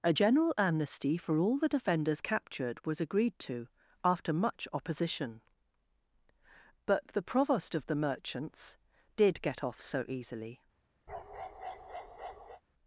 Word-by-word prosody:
A 170 Hz, -, +5 dB
general 270 Hz, -, +5 dB
amnesty 155 Hz, -5 st, +1 dB
for 160 Hz, -2 st, 0 dB
all 225 Hz, +11 st, +3 dB
the 315 Hz, -, +3 dB
defenders 170 Hz, -, +1 dB
captured 130 Hz, -, -3 dB
was 155 Hz, +1 st, -2 dB
agreed 205 Hz, +9 st, +1 dB
to 120 Hz, -3 st, -6 dB, 0.4 s
after 180 Hz, -2 st, +3 dB
much 190 Hz, +9 st, -1 dB
opposition. 145 Hz, -5 st, -3 dB, 1.5 s
But -, -, +2 dB
the" 205 Hz, -, -2 dB
provost 260 Hz, -, +2 dB
of 155 Hz, -, -2 dB
the 155 Hz, -, -1 dB
merchants" 145 Hz, 0 st, -4 dB, 0.4 s
did 200 Hz, -5 st, +5 dB
get 145 Hz, -2 st, -3 dB
off 125 Hz, -3 st, -5 dB
so 130 Hz, -3 st, -1 dB
easily. 120 Hz, -2 st, -8 dB
160 Hz, 115 wpm, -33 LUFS, 140-205 Hz, 1.5 s, A